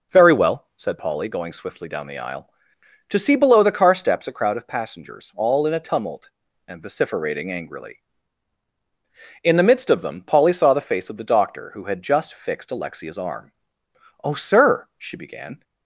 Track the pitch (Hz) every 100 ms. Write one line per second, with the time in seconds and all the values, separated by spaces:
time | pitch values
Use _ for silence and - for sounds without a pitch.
0 | _ 185 175 131 85 117 _ _ - -
1 | - 76 107 90 85 82 92 - 85 76
2 | 71 69 62 69 _ _ _ _ _ _
3 | _ 202 240 277 269 226 202 - 180 185
4 | - 90 - - 107 110 - 127 113 87
5 | 67 55 - - 110 139 151 160 160 151
6 | 98 76 _ _ _ _ - 87 98 -
7 | 139 92 78 73 87 90 78 71 55 55
8 | _ _ _ _ _ _ _ _ _ _
9 | _ _ - - 170 170 190 254 - 113
10 | 85 82 - 151 160 175 147 135 - 95
11 | - 107 110 113 95 - - 107 92 92
12 | 92 143 160 - - 78 - 120 73 -
13 | 78 76 90 58 - _ _ _ _ _
14 | _ _ 147 147 - 202 269 - - _
15 | - - - - - 147 _ _